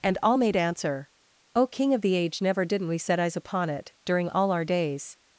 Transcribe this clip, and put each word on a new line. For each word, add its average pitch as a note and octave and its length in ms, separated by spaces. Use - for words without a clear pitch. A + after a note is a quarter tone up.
and F#3 180
all A#3 160
made A3+ 200
answer, E3+ 540
"O B3 120
King C#4 260
of A3+ 80
the F#3+ 140
age E3+ 260
never F#3+ 240
didn't F#3 220
we E3 100
set F3 220
eyes F3 160
upon F3 340
it - 240
during F3+ 240
all G3 220
our E3+ 120
days." D#3+ 540